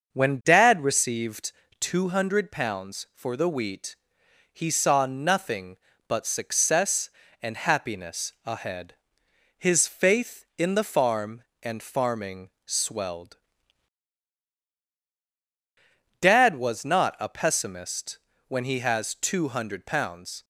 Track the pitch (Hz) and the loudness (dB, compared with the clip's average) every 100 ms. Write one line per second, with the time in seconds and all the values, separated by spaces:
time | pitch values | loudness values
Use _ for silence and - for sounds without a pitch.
0 | _ 131 135 135 - 175 240 196 139 - | _ 0 2 2 6 8 8 6 2 0
1 | - 117 117 107 - _ _ _ - 180 | 0 -2 -4 -6 -14 _ _ _ -2 -2
2 | 185 190 190 208 185 - 120 98 98 98 | 0 -2 0 -2 -2 -4 -4 -4 -10 -14
3 | - _ 127 123 175 143 107 95 - - | -16 _ -8 -2 -2 0 -4 -6 -14 -16
4 | _ _ _ _ _ - 165 - 170 139 | _ _ _ _ _ -8 -4 0 2 2
5 | 131 131 156 190 - 104 92 92 _ _ | 2 -2 0 0 -2 -8 -8 -18 _ _
6 | _ 113 - - 104 - - 160 196 - | _ -4 -2 -6 -4 -2 2 2 2 -2
7 | - _ - _ 113 110 - 151 - 98 | -6 _ -20 _ -10 -4 0 0 0 -8
8 | 87 - - _ - 110 110 90 90 _ | -8 -8 -10 _ -10 -8 -6 -8 -12 _
9 | _ _ _ _ _ _ 180 170 - - | _ _ _ _ _ _ 0 2 0 2
10 | 185 226 233 - _ - 175 196 214 156 | 4 4 -2 -14 _ -4 0 0 0 2
11 | 123 110 107 120 _ _ 120 113 - 135 | 2 0 -6 -12 _ _ -10 -10 -6 -2
12 | 123 117 98 92 92 _ - - - 110 | 0 -2 -8 -10 -16 _ -6 -4 -4 -4
13 | 95 85 90 - _ _ _ _ _ _ | -6 -8 -14 -20 _ _ _ _ _ _
14 | _ _ _ _ _ _ _ _ _ _ | _ _ _ _ _ _ _ _ _ _
15 | _ _ _ _ _ _ _ _ _ _ | _ _ _ _ _ _ _ _ _ _
16 | _ _ 180 233 247 143 123 113 139 180 | _ _ 6 8 6 4 -2 -2 0 2
17 | 139 - 107 - 160 - 104 90 90 - | 2 0 -10 0 0 0 -4 -10 -10 -10
18 | - - _ _ _ 131 123 131 123 113 | -10 -16 _ _ _ -4 -2 -2 0 -2
19 | 104 - - 185 147 123 110 98 - 151 | -4 -6 -2 0 -2 -4 -6 -8 -4 -4
20 | 110 87 92 - | -4 -8 -14 -16